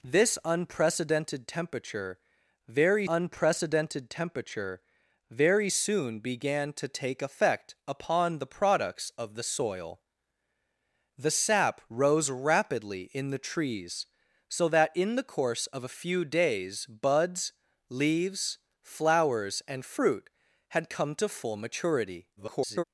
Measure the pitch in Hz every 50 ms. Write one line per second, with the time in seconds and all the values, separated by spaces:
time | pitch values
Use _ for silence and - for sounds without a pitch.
0 | - 127 139 185 233 240 - - - 165 170 175 175 - - - 156 165 - -
1 | 170 151 160 151 156 - - 135 117 - - 165 170 170 - 117 - - - 107
2 | 98 92 92 _ _ _ _ _ _ _ _ _ _ - 113 139 156 180 202 214
3 | 202 175 165 170 180 170 - - 175 156 170 - 175 160 151 156 156 156 - 147
4 | 127 - - - 170 170 _ 135 113 - - 110 101 95 92 - _ _ _ _
5 | _ _ _ _ _ _ 113 117 147 170 196 214 208 190 - - - - 214 196
6 | 143 120 110 107 107 123 127 120 135 139 143 147 143 147 147 - - 135 - -
7 | 139 127 135 - 139 135 - - 214 175 117 - _ - - _ _ - 143 _
8 | - - 165 175 175 170 170 147 135 - - - 202 196 196 156 110 90 - -
9 | - - _ - 117 107 104 113 120 - - - 131 107 95 92 85 80 - _
10 | _ _ _ _ _ _ _ _ _ _ _ _ _ _ _ _ _ _ _ _
11 | _ _ _ - 127 156 - - - - 214 202 170 120 - - - _ 117 120
12 | 139 143 151 160 156 139 135 127 131 151 160 190 214 - 143 113 107 101 101 92
13 | 92 - - 135 139 139 135 131 - - - 175 156 135 113 98 87 87 - -
14 | - _ _ _ _ _ _ _ _ _ - - 175 160 160 160 156 156 - 175
15 | 185 214 233 254 269 - - - 135 120 117 - - - - 135 120 127 - -
16 | - 175 180 180 170 139 135 165 175 151 117 98 92 95 98 - - - 110 107
17 | - 139 143 151 170 180 180 180 - - _ _ _ _ _ _ _ _ 123 127
18 | 147 151 160 165 175 190 190 - - - - _ _ _ _ _ _ - - -
19 | 156 156 160 170 160 147 123 110 101 98 98 - - - 139 131 127 - - -
20 | 269 190 120 98 _ - _ _ _ _ _ _ _ _ - 165 160 - - -
21 | 156 143 151 - 214 - - - - 120 107 104 107 117 - - - 170 156 127
22 | 107 95 90 85 - _ _ 101 98 107 - - 127 - 208 185 170 _